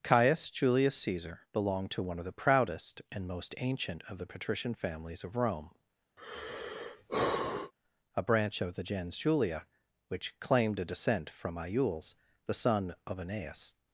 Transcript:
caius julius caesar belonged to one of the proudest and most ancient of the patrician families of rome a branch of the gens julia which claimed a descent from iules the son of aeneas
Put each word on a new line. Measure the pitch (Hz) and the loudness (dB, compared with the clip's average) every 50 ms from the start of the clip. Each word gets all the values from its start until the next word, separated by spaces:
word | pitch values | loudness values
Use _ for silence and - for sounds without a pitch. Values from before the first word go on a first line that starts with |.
| - | 6
caius | - 131 120 120 127 156 - - - | 6 6 8 8 6 6 4 0 -2
julius | - - 143 127 123 131 135 135 135 | 0 2 4 4 6 6 4 4 4
caesar | - - 117 92 85 82 85 87 - _ _ - | 4 2 2 0 -2 -4 -8 -10 -12 _ _ -2
belonged | 110 101 101 95 95 95 92 | 0 2 2 0 0 -2 -2
to | - - 95 | -4 -4 -2
one | 90 85 | -2 -4
of | 85 85 | -4 -6
the | 92 | -8
proudest | - - - 143 135 135 120 90 80 - - - - - - _ | -8 0 4 6 6 6 6 2 -2 -2 -2 -2 -2 -4 -12 _
and | - 101 92 | -8 -6 -4
most | 90 90 90 - - - - | -4 -4 -2 -4 -4 -4 -4
ancient | 127 127 131 131 - - 87 78 - | -2 -4 -2 -2 -4 -6 -6 -8 -10
of | - 101 | -12 -8
the | 87 - | -8 -8
patrician | - - 92 - - 107 - - 120 117 | -10 -8 -8 -2 -2 -2 -2 -2 -4 -4
families | - - 92 80 78 80 82 82 - - | -2 -4 -4 -4 -6 -8 -8 -6 -6 -8
of | 90 101 | -4 0
rome | 120 123 113 92 78 76 - _ _ _ _ _ _ _ _ _ - - - - - - - - - - - - - - - - - - _ - - - - - - - - - - - - _ _ _ _ _ _ _ _ _ | 0 2 2 0 -2 -8 -12 _ _ _ _ _ _ _ _ _ -20 -16 -14 -12 -10 -10 -10 -10 -10 -10 -10 -10 -10 -12 -12 -14 -16 -10 _ 0 0 2 2 2 0 -2 -2 -4 -6 -6 -10 _ _ _ _ _ _ _ _ _
a | 101 | -4
branch | 92 - 113 110 107 104 - - | 2 4 4 4 4 0 -2 -4
of | 101 90 87 | -4 -4 -4
the | - 90 | -6 -4
gens | - 104 95 87 87 - | -4 -4 -4 -4 -4 -6
julia | - - 156 160 151 117 90 80 76 - _ _ _ _ _ _ _ _ | -2 0 2 2 2 2 0 -2 -6 -8 _ _ _ _ _ _ _ _
which | _ 95 92 - - _ _ | _ -8 -6 -6 -10 _ _
claimed | - - 135 123 113 107 104 95 | 2 4 4 4 4 4 0 -2
a | 90 | -2
descent | 82 - - - 139 113 92 76 - | -2 0 0 2 2 2 0 -2 -8
from | - - - 87 82 | -14 -8 -6 -6 -4
iules | 85 82 87 98 127 139 107 85 80 - - - _ _ _ _ _ _ | -4 -6 -2 -2 0 0 0 0 -2 -4 -6 -8 _ _ _ _ _ _
the | - 104 | 2 4
son | - - 131 110 104 98 90 82 _ _ - | 4 6 6 4 2 0 -2 -6 _ _ -8
of | 98 92 | -6 -6
aeneas | 90 87 101 107 85 71 - - - - - _ _ _ | -4 -6 -4 -6 -6 -6 -4 -2 -4 -4 -4 _ _ _